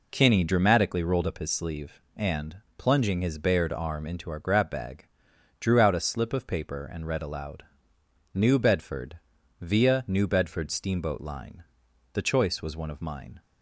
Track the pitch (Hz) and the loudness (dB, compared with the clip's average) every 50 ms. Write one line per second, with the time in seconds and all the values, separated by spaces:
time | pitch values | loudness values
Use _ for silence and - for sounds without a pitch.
0 | _ _ - - 139 127 113 95 87 80 92 87 92 101 117 117 101 - - 90 | _ _ 0 4 6 6 6 6 4 4 2 4 6 6 6 6 4 2 0 -2
1 | 85 85 90 87 80 82 80 - 78 78 - - 82 82 78 73 73 69 - _ | 0 2 2 2 0 -2 -4 -6 -8 -6 -6 -4 -4 -4 -6 -6 -8 -12 -16 _
2 | _ _ _ - 107 98 80 76 76 80 87 98 _ _ _ - - 131 139 143 | _ _ _ -4 -2 -2 -2 -2 -4 -8 -12 -14 _ _ _ -4 0 2 2 2
3 | 117 101 92 87 90 85 78 76 76 90 92 90 85 76 - - 82 80 78 76 | 2 0 0 0 0 -2 -4 0 0 2 2 2 2 0 -2 -4 -4 -4 -4 -4
4 | 78 76 87 85 - 87 78 76 - 90 98 107 98 78 73 69 58 60 67 - | -6 -6 -8 -8 -6 -8 -10 -6 -2 0 2 2 0 0 -4 -8 -8 -10 -12 -16
5 | _ _ _ _ _ _ _ _ _ _ _ _ - 113 120 120 110 101 90 87 | _ _ _ _ _ _ _ _ _ _ _ _ 2 4 6 6 6 6 4 2
6 | - - - 117 117 113 - 135 - - 95 82 76 - 71 71 71 - - 82 | -2 -4 -2 -2 -4 -2 -2 -6 -4 -4 -4 -4 -4 -6 -8 -8 -8 -8 -10 -8
7 | 80 80 80 78 76 71 73 73 71 71 69 - - _ _ _ _ _ _ _ | -6 -4 -4 -4 -4 -6 -8 -8 -8 -10 -12 -16 -20 _ _ _ _ _ _ _
8 | _ _ _ _ _ _ - 95 107 120 135 135 110 120 101 82 - - 73 67 | _ _ _ _ _ _ -2 0 2 4 4 4 4 2 2 2 -2 -8 -8 -8
9 | 64 69 - - _ _ _ _ _ _ _ _ 90 82 101 110 120 127 131 131 | -8 -10 -14 -20 _ _ _ _ _ _ _ _ -4 0 2 4 4 4 2 0
10 | 123 - 92 98 101 87 101 92 90 85 - 90 80 76 - - - 98 95 90 | -2 -2 0 0 2 2 2 2 0 0 -2 -6 -6 -4 -6 -6 -4 -4 -4 -2
11 | 80 80 71 - - 76 71 67 53 - - 90 87 _ _ _ _ _ _ _ | -2 -4 -4 -4 -6 -8 -8 -10 -12 -14 -18 -20 -20 _ _ _ _ _ _ _
12 | _ _ _ 104 - - - 131 113 90 - - - 80 76 80 80 78 73 - | _ _ _ -4 -2 0 2 2 2 2 -2 -4 -6 -8 -6 -6 -6 -6 -6 -6
13 | 82 80 73 67 - 58 - - _ _ _ _ | -8 -8 -8 -8 -12 -16 -18 -20 _ _ _ _